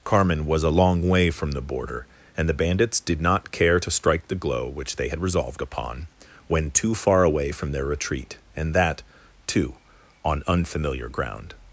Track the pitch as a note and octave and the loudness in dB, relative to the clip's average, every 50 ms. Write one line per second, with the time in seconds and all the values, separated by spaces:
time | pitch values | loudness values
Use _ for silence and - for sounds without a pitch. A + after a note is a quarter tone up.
0 | _ - A2 G2+ G2 F2+ E2+ D#2 D2+ D2+ D#2+ D#2+ D#2+ D#2+ D#2 F2+ F#2 F2+ F2+ F2 | _ 4 4 4 4 4 2 0 0 0 0 2 2 4 4 6 6 6 4 2
1 | E2+ F2+ F#2 F#2 F2+ E2+ D#2+ - - D2 C#2+ C2 C2 C#2 C#2 B1+ B1 B1 B1+ A#1+ | 2 2 4 4 4 2 0 -2 -6 -4 -4 -6 -6 -6 -6 -6 -6 -8 -10 -12
2 | - - - - - - _ - D#2+ D#2+ D#2+ D#2 E2 E2+ F2+ F#2+ A#2 A2+ - - | -12 -14 -20 -20 -20 -12 _ -2 0 0 0 0 0 0 4 2 2 2 2 -2
3 | - - E2+ D2+ E2 F2 F#2+ - - - - - F2 E2+ F2 F2+ - D#2+ - - | 0 -2 -2 0 2 2 2 2 -2 -6 -2 2 4 4 4 2 2 0 -4 0
4 | - E2 D#2+ E2 - - F#2+ F2+ E2+ D2+ B1+ A#1+ B1 B1 C2+ C#2+ C#2 - - - | 2 2 2 2 -2 -6 -6 -4 -2 -2 -2 -2 -4 -6 -8 -8 -8 -8 -6 -6
5 | - B1 E2 D#2 F2+ F#2 E2+ F2 B1 B1 B1 - C2+ - - - A#1+ A#1+ A#1 C2+ | -4 -4 -4 -2 -2 0 0 0 -2 -2 -8 -10 -10 -8 -8 -8 -8 -8 -10 -10
6 | E2 - _ _ - - - - - - - D#2+ D#2+ D2+ - - - A2+ A2+ - | -12 -14 _ _ -20 -20 -20 -20 -4 -2 0 0 0 0 -2 0 0 0 -2 2
7 | - - F#2+ F#2 F#2 E2 D2+ D2+ C#2+ C#2+ C#2+ - D#2 D2 C#2+ C#2 C2+ C#2+ D2 D2 | 4 4 6 6 6 4 4 2 -2 -4 -6 -6 -6 -4 -4 -4 -2 -4 -4 -4
8 | - - D2 C2+ B1+ - - - _ _ - D2 D#2 D#2+ D#2+ F2+ F2+ E2 D#2 - | -4 -6 -6 -6 -8 -12 -18 -20 _ _ -8 -6 -4 0 2 2 2 2 -2 -6
9 | - _ _ - - - _ _ _ - - A2 D2 B1+ - - _ _ - - | -12 _ _ -20 -20 -20 _ _ _ -2 0 0 -2 -2 -6 -16 _ _ -20 -20
10 | _ _ _ _ - D#2+ D2+ C#2+ - - F2 F2 E2+ - - D#2 D#2 C#2+ C2 B1+ | _ _ _ _ -4 -2 -2 -2 0 0 2 2 0 0 -4 -4 -2 -2 -4 -4
11 | A#1+ A#1+ - - C2 A1 G1+ A1 - - - - - - | -8 -8 -6 -6 -6 -6 -8 -12 -12 -16 -18 -20 -20 -20